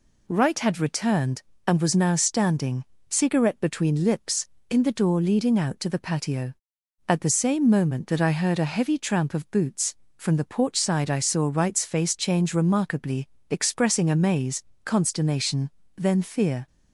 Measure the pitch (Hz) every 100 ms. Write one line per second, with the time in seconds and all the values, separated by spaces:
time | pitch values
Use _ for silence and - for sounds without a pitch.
0 | _ _ _ 180 - 320 226 170 156 -
1 | 226 196 131 127 _ - - 170 165 185
2 | 180 170 - 233 196 156 135 127 - -
3 | - - 285 277 226 - 170 - 165 151
4 | 185 214 - - - - _ 240 262 226
5 | 190 175 175 208 240 226 143 - 175 175
6 | - 160 - 135 127 - _ _ _ _
7 | - 170 156 - 247 302 269 208 165 131
8 | - 160 165 156 180 175 151 170 254 302
9 | - 196 151 156 - 214 143 - - -
10 | - _ - 156 151 - 262 - - 160
11 | 147 139 - 165 151 147 180 196 - 165
12 | 170 - - 175 175 170 170 202 190 147
13 | 139 131 139 - _ 139 - - 240 -
14 | 160 156 190 165 131 - - - - 220
15 | 165 - 156 143 - 139 139 _ - -
16 | 190 190 180 - 185 127 131 _ _